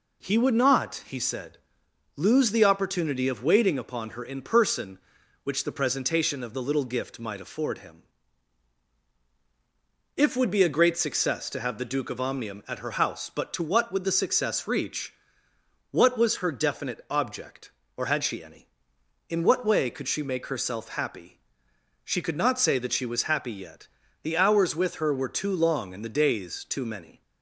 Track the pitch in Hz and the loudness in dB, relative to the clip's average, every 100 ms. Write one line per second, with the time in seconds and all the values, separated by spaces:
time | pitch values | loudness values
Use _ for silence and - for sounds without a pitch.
0 | _ _ - 220 254 226 262 226 110 - | _ _ 0 4 4 6 6 4 2 -10
1 | - 127 - 113 85 - _ _ _ _ | -8 -6 -4 -6 -8 -16 _ _ _ _
2 | _ - 180 262 226 220 208 196 190 185 | _ 0 4 6 4 6 6 6 0 0
3 | 160 127 131 113 127 208 208 139 - 120 | 0 0 0 0 4 6 6 0 -4 -6
4 | 110 120 123 135 - 233 220 - 98 98 | -6 -8 -8 -10 2 4 4 0 -6 -10
5 | _ _ _ _ - 131 151 139 135 131 | _ _ _ _ -4 -4 -4 -2 -2 0
6 | 127 165 156 139 120 123 127 151 127 120 | 0 0 0 -4 -6 -4 0 0 0 -4
7 | 98 - 113 101 92 - 147 107 90 82 | -4 -8 -8 -8 -10 -6 -4 -4 -10 -20
8 | _ _ _ _ _ _ _ _ _ _ | _ _ _ _ _ _ _ _ _ _
9 | _ _ _ _ _ _ _ _ _ _ | _ _ _ _ _ _ _ _ _ _
10 | _ - 269 254 233 202 175 139 170 165 | _ 2 2 4 0 4 2 6 4 4
11 | 147 - 151 110 - 127 123 110 127 135 | -4 -2 -2 -2 -6 -6 -6 -6 -4 -2
12 | - 117 131 135 107 98 - 120 117 107 | -4 -4 -4 -4 -6 -8 -10 -8 -8 0
13 | 139 90 - - 135 - 156 208 220 190 | -2 -2 -6 -6 -6 -6 0 0 0 -4
14 | 185 - 185 - 123 - - 240 101 - | 0 0 0 0 0 -4 -2 -2 -2 -8
15 | - _ _ _ _ _ _ _ _ 147 | -10 _ _ _ _ _ _ _ _ 4
16 | 247 220 226 - 180 131 147 - 139 117 | 4 6 2 2 -4 0 0 0 -8 -8
17 | - 147 131 101 80 - - _ _ - | -4 -2 -2 -6 -14 -18 -20 _ _ -6
18 | 123 147 - 104 80 80 _ _ _ _ | 0 0 0 -6 -10 -20 _ _ _ _
19 | _ _ _ 170 170 247 214 202 127 - | _ _ _ 0 2 2 2 2 2 -4
20 | 135 - 139 127 - 127 - 117 - - | -6 -4 -4 -4 -4 -6 -4 -6 -6 -6
21 | 131 92 87 _ _ _ _ _ _ _ | -6 -8 -18 _ _ _ _ _ _ _
22 | - 180 165 151 220 254 - 135 120 - | -4 -2 -2 2 0 2 0 0 -2 -4
23 | 123 117 - 151 127 98 87 80 - _ | -2 -4 -2 -2 -2 -8 -10 -14 -20 _
24 | _ _ 156 160 196 208 180 147 180 - | _ _ -4 2 4 4 4 2 -2 0
25 | 156 135 131 - 202 180 165 147 95 92 | 0 0 -2 -2 -2 2 2 2 -2 -8
26 | 113 113 151 110 90 - - - 117 104 | -6 0 2 0 -4 -12 -8 -6 -6 -8
27 | 82 - _ _ | -12 -20 _ _